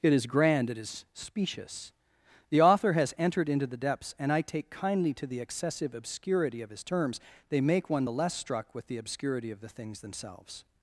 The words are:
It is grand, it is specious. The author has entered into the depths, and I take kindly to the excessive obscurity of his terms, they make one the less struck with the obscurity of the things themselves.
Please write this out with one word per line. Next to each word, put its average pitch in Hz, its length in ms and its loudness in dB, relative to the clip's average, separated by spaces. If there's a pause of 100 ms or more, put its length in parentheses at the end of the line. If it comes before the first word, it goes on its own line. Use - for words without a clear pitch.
It 156 120 6
is 123 120 4
grand, 139 440 2
it 117 80 -8
is - 360 -12
specious. - 800 -8 (560)
The 151 120 6
author 196 320 8
has 151 240 2
entered 170 300 2
into 139 200 0
the 123 100 -10
depths, 135 420 -4
and 143 140 2
I 156 80 4
take - 280 -6
kindly 190 440 0
to 143 140 -8
the 123 120 -6
excessive 135 560 -6
obscurity 127 680 -2
of 107 80 -12
his 104 140 -16
terms, 160 360 0 (300)
they 143 120 4
make 165 280 4
one 139 160 2
the 123 80 0
less 156 220 -2
struck - 400 -6
with 117 140 -10
the 123 100 -6
obscurity 117 540 -6
of 104 100 -12
the 110 80 -14
things 107 320 -12
themselves. - 640 -14 (180)